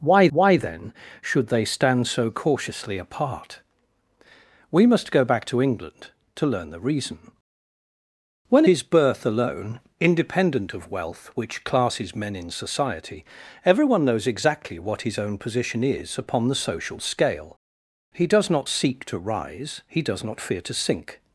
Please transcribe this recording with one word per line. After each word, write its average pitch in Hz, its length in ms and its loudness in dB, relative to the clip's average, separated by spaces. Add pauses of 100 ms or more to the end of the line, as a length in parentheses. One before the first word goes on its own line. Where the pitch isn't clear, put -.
Why 180 280 8
why 180 260 6
then 85 380 -6 (280)
should - 260 0
they 113 180 2
stand 127 400 2
so 113 240 -2
cautiously 113 720 -4
apart? - 640 -8 (1080)
We 190 160 6
must 240 260 4
go 139 120 6
back 120 220 2
to 123 160 0
England 120 500 -4 (240)
to 156 100 -2
learn 90 240 -2
the 85 100 -14
reason. - 520 -6 (1160)
When 285 200 6
is 175 160 4
birth 143 420 2
alone, 110 540 -2 (200)
independent 165 760 0
of 85 160 -12
wealth, 87 420 -8
which - 320 -8
classes 120 500 -2
men 104 200 -6
in 85 160 -10
society, - 760 -6 (400)
everyone 208 400 4
knows 113 220 2
exactly 123 520 -2
what 98 220 -6
his 110 160 -4
own 104 220 -4
position 117 440 -4
is 123 360 -4
upon 120 280 -2
the 135 80 0
social - 440 -6
scale; 87 580 -4 (560)
he 170 140 0
does 202 240 2
not 147 180 0
seek - 380 -2
to 98 140 -6
rise, 95 680 -8
he - 140 -4
does 113 240 -4
not 107 160 -10
fear 90 220 -6
to - 100 -10
sink. - 480 -4 (140)